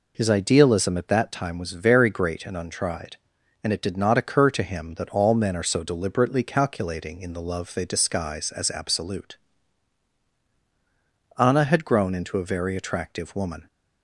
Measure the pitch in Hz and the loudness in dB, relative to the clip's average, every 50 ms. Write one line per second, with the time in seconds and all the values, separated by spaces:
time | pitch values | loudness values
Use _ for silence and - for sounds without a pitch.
0 | _ _ _ - 117 110 104 98 95 - 123 143 147 131 110 95 - 95 90 87 | _ _ _ -2 2 2 2 2 4 4 8 8 8 8 6 2 2 0 -2 -2
1 | - - 101 107 117 - - - 95 87 85 87 87 85 95 85 90 113 123 127 | 0 2 2 2 2 -2 -6 -8 -8 -8 -6 -8 -8 -10 -12 0 4 6 6 6
2 | 123 110 95 - 92 85 80 - - 98 95 87 85 82 - - 98 90 82 78 | 6 4 2 0 -2 -2 -2 -6 -10 -10 -8 -8 -8 -10 -8 -6 -4 -4 -4 -6
3 | - - - _ _ _ _ _ _ _ _ _ - 110 104 95 - 101 87 95 | -12 -16 -20 _ _ _ _ _ _ _ _ _ -2 -2 -2 0 -2 -4 -2 0
4 | 101 104 117 123 - - - 147 139 139 - - 87 - 95 80 78 82 78 - | 2 4 4 4 2 2 2 4 4 4 2 0 -4 -4 -6 -8 -8 -8 -8 -10
5 | 87 - - 101 101 107 113 117 107 98 90 85 82 - - 90 80 78 87 85 | -10 -4 0 2 4 4 4 4 2 0 0 -2 -4 -2 -4 -4 -4 -4 -6 -4
6 | 92 98 - 127 123 120 139 131 120 - - 139 143 139 - - 104 85 82 80 | -4 -2 2 2 0 2 2 -4 -4 0 0 0 0 0 -2 -6 -6 -6 -6 -8
7 | 78 78 80 87 92 87 82 87 85 87 87 87 87 - - 95 92 - - - | -8 -10 -12 -10 -12 -10 -10 -8 -6 -6 -6 -6 -6 -6 -6 -6 -6 -4 -2 -2
8 | - - - 90 82 76 76 78 - - - - 90 - - 76 - - - - | -2 0 -2 -4 -4 -4 -8 -8 -10 -10 -8 -4 -6 -4 -6 -6 -6 -6 -6 -6
9 | 82 90 101 85 - _ - _ _ _ _ _ _ _ _ _ _ _ _ _ | -4 -8 -8 -10 -10 _ -20 _ _ _ _ _ _ _ _ _ _ _ _ _
10 | _ _ _ _ _ _ _ _ _ _ _ _ _ _ _ _ _ _ _ _ | _ _ _ _ _ _ _ _ _ _ _ _ _ _ _ _ _ _ _ _
11 | _ _ _ _ _ _ _ - 127 127 135 151 151 135 170 160 - - 123 107 | _ _ _ _ _ _ _ 4 4 6 6 4 4 4 2 0 2 2 2 2
12 | 98 92 92 90 87 - - 98 90 90 98 87 90 95 95 95 - - - 87 | 2 2 -2 -4 -4 -4 -4 -4 -2 -2 -2 -2 -2 -2 -4 -4 -6 -6 -6 -6
13 | 78 _ _ - 85 - - 101 98 87 80 78 78 _ _ _ _ _ _ _ | -6 _ _ -10 -10 -6 -6 -6 -6 -4 -6 -10 -16 _ _ _ _ _ _ _